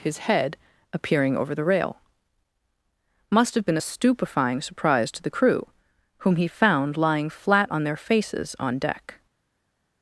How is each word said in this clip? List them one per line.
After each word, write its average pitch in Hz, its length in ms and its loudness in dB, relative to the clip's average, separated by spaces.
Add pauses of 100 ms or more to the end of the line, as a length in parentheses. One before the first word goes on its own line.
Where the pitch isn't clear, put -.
His 156 180 -6
head 156 380 0 (360)
appearing 139 440 0
over 143 160 -2
the 151 100 -4
rail 180 380 0 (1300)
must 233 240 2
have 220 100 0
been 165 140 0
a 156 60 0
stupefying 143 800 -2
surprise 131 500 0
to - 100 -14
the - 100 -6
crew, - 380 0 (520)
whom 185 180 2
he 170 100 0
found 147 520 2
lying 156 320 0
flat 202 400 0
on 156 140 0
their 151 120 -2
faces - 640 -2
on 127 180 -2
deck. - 440 -6 (800)